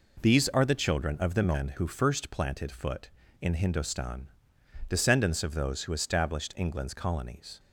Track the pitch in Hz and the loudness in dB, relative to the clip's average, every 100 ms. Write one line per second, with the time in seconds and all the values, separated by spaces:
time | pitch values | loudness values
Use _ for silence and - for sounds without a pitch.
0 | _ - 113 131 139 131 135 143 - 76 | _ 2 6 6 6 2 2 2 2 2
1 | 73 73 90 95 95 73 69 - 85 - | 0 0 0 2 2 2 -2 -4 -4 0
2 | 135 143 - - 69 65 69 - 69 - | 0 0 -6 -4 -2 -2 -8 -6 -6 -6
3 | - - - - 87 85 92 85 71 - | -10 -20 -20 -4 -2 2 2 0 -2 -4
4 | 62 62 67 - _ _ _ - - 90 | -6 -8 -12 -20 _ _ _ -10 -4 0
5 | - 127 101 80 82 76 67 65 - 80 | 4 4 4 0 -2 -2 -2 -2 -4 -4
6 | - 85 80 78 - - 87 67 65 - | 0 2 2 -2 -6 -2 -2 -2 -6 -4
7 | 87 80 62 - - - _ | -4 -4 -6 -12 -16 -20 _